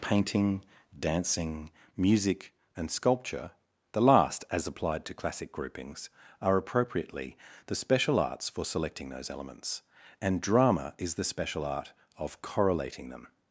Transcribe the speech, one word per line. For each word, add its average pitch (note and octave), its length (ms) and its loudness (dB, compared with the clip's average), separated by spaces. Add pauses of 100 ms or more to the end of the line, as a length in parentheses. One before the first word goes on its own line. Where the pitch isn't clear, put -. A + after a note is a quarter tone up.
Painting, G2+ 640 2 (300)
dancing, D#2+ 720 -2 (260)
music, G2 580 2 (220)
and D#2+ 120 -4
sculpture - 640 -2 (400)
(the G#2+ 120 0
last A#2 460 6
as F2 200 -2
applied D#2 360 -4
to - 100 -10
classic - 360 -8
groupings) C#2 580 -10 (320)
are F#2+ 160 2
appropriately F#2 800 -2 (300)
the - 80 -4
special B2+ 460 2
arts B1+ 280 -2
for - 160 -6
selecting D#2 460 -4
those B1+ 220 -10
elements, C2+ 500 -10 (400)
and F#2+ 180 2
drama G2 600 4
is E2+ 160 -4
the G2 80 -2
special D#2+ 420 -4
art C#2+ 280 -6 (220)
of - 280 -8
correlating D2 640 0
them. B1 200 -16 (220)